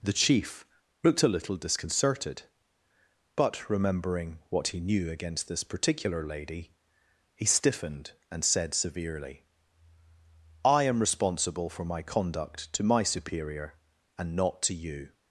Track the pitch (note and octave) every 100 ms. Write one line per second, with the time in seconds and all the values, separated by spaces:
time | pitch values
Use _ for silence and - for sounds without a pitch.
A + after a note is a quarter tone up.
0 | G#2 - - B2+ - - - _ _ _
1 | - - C#3 F2+ - F#2 E2+ - E2+ -
2 | C#3 C3 - C2+ - _ _ _ _ _
3 | _ _ _ - C3 - - G#2 G2 F#2
4 | F2+ F2 E2 D#2 _ E2+ - F2+ F2 G#2
5 | E2+ D#2+ F2 D#2+ - E2+ - F2+ - D3+
6 | G2+ E2+ D#2 D2+ D2+ E2+ E2+ _ _ _
7 | _ _ _ _ A2 - C#3+ - D#2+ D2
8 | - _ _ E2 - F#2+ E2 - F2 F2
9 | E2 D#2 C2+ C#2 _ _ _ _ - -
10 | - - - - - - B2+ D3 C3+ A#2
11 | G#2+ - G2 F2 - E2 E2+ - E2+ E2+
12 | D#2 A2+ F2+ D#2+ D2 - - - G#2 A#2
13 | G2+ F2 - E2 D2+ D2+ D2+ - _ _
14 | _ - E2+ E2+ F#2 - - F2 D#2+ C#2+
15 | C#2 _ _